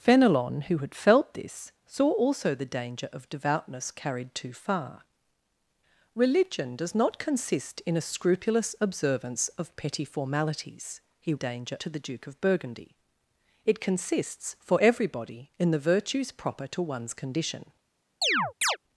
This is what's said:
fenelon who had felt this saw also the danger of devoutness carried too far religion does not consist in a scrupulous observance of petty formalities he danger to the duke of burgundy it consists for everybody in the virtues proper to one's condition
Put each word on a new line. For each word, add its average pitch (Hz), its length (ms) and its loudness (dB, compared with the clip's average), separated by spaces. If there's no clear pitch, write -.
fenelon 147 600 6
who 165 180 -2
had 139 160 -8
felt 247 400 6
this - 360 -12
saw 277 260 2
also 254 440 0
the 131 100 -6
danger 123 480 -6
of 135 160 -14
devoutness 147 640 -2
carried 127 420 -6
too - 180 -8
far 139 540 -6
religion 247 600 2
does 165 200 -6
not 233 240 2
consist - 600 -2
in 170 140 -2
a 165 60 2
scrupulous 214 800 0
observance 135 680 -2
of 165 160 -8
petty - 280 -6
formalities 147 1000 -4
he 160 160 -2
danger 123 440 -6
to 175 120 -8
the 151 80 -8
duke 131 280 -10
of 139 140 -14
burgundy 156 560 -2
it 220 120 4
consists - 800 -2
for - 200 2
everybody 135 800 2
in 175 120 4
the 156 80 2
virtues 202 520 0
proper - 360 -6
to - 140 -6
one's 127 320 -6
condition - 600 -6